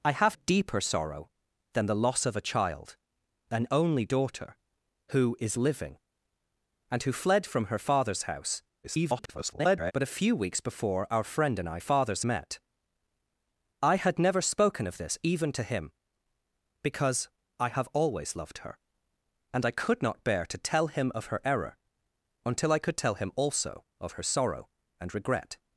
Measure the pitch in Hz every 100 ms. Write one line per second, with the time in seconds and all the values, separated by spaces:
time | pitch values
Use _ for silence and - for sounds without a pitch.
0 | 147 139 214 - - 190 - 104 - 92
1 | 78 73 - _ _ _ _ 120 104 104
2 | 120 127 131 104 - 123 95 71 - -
3 | _ _ _ _ _ 113 117 139 170 143
4 | 104 131 135 - - - _ _ _ _
5 | _ 139 123 117 110 117 131 143 76 69
6 | _ _ _ _ _ _ _ _ _ 120
7 | 139 123 180 196 - 127 98 110 - 139
8 | 123 95 - 73 - - _ _ - 160
9 | 165 - - - - - 170 196 85 135
10 | 135 - 208 202 92 - - - 107 92
11 | 101 113 104 - 151 101 87 85 - 143
12 | 120 95 120 107 - - _ _ _ _
13 | _ _ _ _ _ _ _ _ 143 185
14 | 185 165 175 185 - - 208 - 95 -
15 | 78 - 165 175 156 135 113 110 76 _
16 | _ _ _ _ _ _ _ _ 147 -
17 | 139 123 - _ _ - 120 131 127 147
18 | 160 95 73 85 78 - - - _ _
19 | _ _ _ _ _ 127 120 - - 233
20 | 120 - 120 95 82 - - 160 160 151
21 | 127 110 - 107 135 131 76 - _ _
22 | _ _ _ _ 120 123 156 156 - 156
23 | 127 101 98 - 143 - - - _ _
24 | 87 - - - 123 67 - _ _ _
25 | 90 104 117 113 - - _